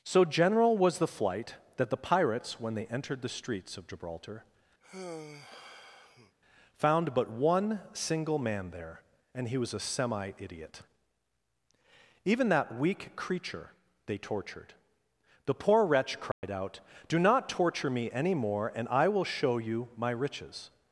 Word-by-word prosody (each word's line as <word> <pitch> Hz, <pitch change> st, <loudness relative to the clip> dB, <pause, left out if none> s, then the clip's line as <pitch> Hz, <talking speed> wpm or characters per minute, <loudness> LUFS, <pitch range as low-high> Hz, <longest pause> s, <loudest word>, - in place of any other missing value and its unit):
So 185 Hz, -1 st, +6 dB
general 215 Hz, +9 st, +5 dB
was 180 Hz, -2 st, +4 dB
the 165 Hz, -2 st, +2 dB
flight -, -, -4 dB, 0.2 s
that -, -, 0 dB
the -, -, -1 dB
pirates, -, -, +1 dB
when 115 Hz, 0 st, -5 dB
they 105 Hz, -, -5 dB
entered 130 Hz, +3 st, -6 dB
the 125 Hz, -, -5 dB
streets 95 Hz, -5 st, -7 dB
of -, -, -15 dB
Gibraltar, 85 Hz, -2 st, -12 dB, 2.3 s
found 155 Hz, -1 st, +3 dB
but 125 Hz, -, +1 dB
one 180 Hz, -, +2 dB
single 160 Hz, -2 st, -1 dB
man 105 Hz, -8 st, -3 dB
there, 85 Hz, -2 st, -14 dB, 0.3 s
and 125 Hz, -2 st, -5 dB
he 135 Hz, +3 st, -2 dB
was 120 Hz, -2 st, -3 dB
a 105 Hz, -, -5 dB
semi 100 Hz, +1 st, -2 dB
idiot. 90 Hz, -5 st, -14 dB, 1.4 s
Even 225 Hz, +4 st, +3 dB
that 120 Hz, -8 st, +2 dB
weak 170 Hz, +8 st, -2 dB
creature 180 Hz, -2 st, -6 dB, 0.3 s
they -, -, -4 dB
tortured. -, -, -8 dB, 0.7 s
The 140 Hz, -, +1 dB
poor 215 Hz, +6 st, +5 dB
wretch 130 Hz, -4 st, +2 dB
cried 95 Hz, -, -7 dB
out: 95 Hz, 0 st, -6 dB, 0.3 s
"Do 165 Hz, -, +2 dB
not 215 Hz, +9 st, +5 dB
torture 170 Hz, -5 st, +1 dB
me 120 Hz, -3 st, -2 dB
any 175 Hz, +11 st, +1 dB
more, 105 Hz, -, -1 dB
and 115 Hz, +1 st, -5 dB
I 130 Hz, +8 st, +5 dB
will 195 Hz, -2 st, +2 dB
show 120 Hz, -6 st, 0 dB
you 115 Hz, +2 st, -4 dB
my 120 Hz, +2 st, -2 dB
riches." 130 Hz, +4 st, -6 dB
130 Hz, 145 wpm, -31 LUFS, 110-175 Hz, 2.3 s, So